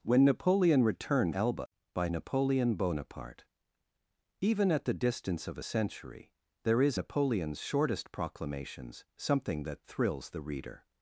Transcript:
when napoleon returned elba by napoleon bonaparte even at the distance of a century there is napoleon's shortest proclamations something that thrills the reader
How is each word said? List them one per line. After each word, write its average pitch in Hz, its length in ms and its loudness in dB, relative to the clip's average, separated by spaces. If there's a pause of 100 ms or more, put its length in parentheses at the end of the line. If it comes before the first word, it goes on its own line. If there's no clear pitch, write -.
when 127 220 6
napoleon 165 580 4
returned 110 520 2
elba 98 320 -2 (300)
by 87 140 0
napoleon 131 680 0
bonaparte 73 720 -4 (920)
even 196 320 2
at 151 140 0
the 117 80 0
distance 95 540 -2
of 80 100 -8
a - 60 -10
century - 720 -4 (320)
there 117 180 4
is 139 160 2
napoleon's 95 680 -2
shortest 139 500 -2
proclamations 71 920 -8 (100)
something 104 500 -2
that 73 180 -8
thrills 85 480 -4
the 82 100 -8
reader 71 440 -8 (160)